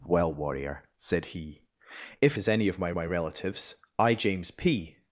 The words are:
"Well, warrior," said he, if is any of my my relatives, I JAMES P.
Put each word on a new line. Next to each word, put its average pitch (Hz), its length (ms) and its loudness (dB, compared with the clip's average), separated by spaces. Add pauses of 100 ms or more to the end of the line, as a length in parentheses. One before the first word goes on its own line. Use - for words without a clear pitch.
"Well, 85 300 2
warrior," 71 500 -6 (140)
said 85 280 -2
he, 78 360 -12 (600)
if 135 180 4
is 101 100 0
any 110 220 4
of 90 80 -2
my 90 140 -2
my 85 140 -2
relatives, 85 720 -4 (200)
I 117 180 4
JAMES 95 360 0
P. 113 460 -2 (160)